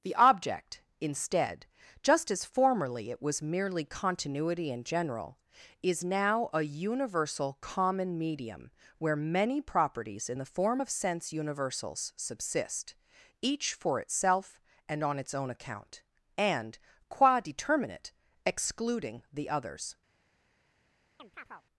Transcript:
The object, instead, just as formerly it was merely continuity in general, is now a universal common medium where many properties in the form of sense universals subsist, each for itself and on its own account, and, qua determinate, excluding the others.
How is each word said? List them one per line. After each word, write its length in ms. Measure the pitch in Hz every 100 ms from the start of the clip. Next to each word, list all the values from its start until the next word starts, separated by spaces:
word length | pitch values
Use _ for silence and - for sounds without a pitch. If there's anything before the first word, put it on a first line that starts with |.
The 140 | 190
object, 640 | 175 247 202 131 85 _ - _ _
instead, 680 | 156 143 - 180 143 85 - _ - -
just 300 | - 320 -
as 140 | 190
formerly 640 | - - 262 233 135 120 107
it 100 | 120
was 200 | 147 143
merely 440 | 151 175 196 175
continuity 840 | 143 - 190 180 - 143 160 170 156
in 120 | 123
general, 540 | 120 165 165 113 80 - _ - - _
is 200 | 185 175
now 460 | 180 190 202 220 233
a 100 | 160
universal 960 | 151 147 196 247 262 175 151 - 139 -
common 560 | - - 185 190 185 170
medium 540 | 160 151 117 85 - _ - _
where 180 | 160
many 460 | 151 156 175 220 285
properties 680 | - 180 151 - 113 101 -
in 100 | 127
the 80 |
form 360 | 131 - 202 254
of 100 | 269
sense 440 | - 190 170 -
universals 800 | 156 151 143 135 - 95 76 - -
subsist, 800 | - 117 - 160 - - - - _ - - _
each 320 | 240 285 -
for 260 | - 180 127
itself 640 | - - 190 185 190 - _ _ -
and 140 | 151
on 160 | 147 143
its 160 | 131
own 160 | 139 135
account, 520 | 117 - 104 - - _ _ _ -
and, 420 | 208 143 110 - _ _ _
qua 320 | - 269 254
determinate, 720 | 170 139 - 302 147 87 - _ _ _
excluding 800 | - - - - 233 240 135 117 _
the 160 | 143 147
others. 480 | 147 104 73 - - _ _ _ _ _ _ _ _ _ _ _ _ 233 - 262 180 _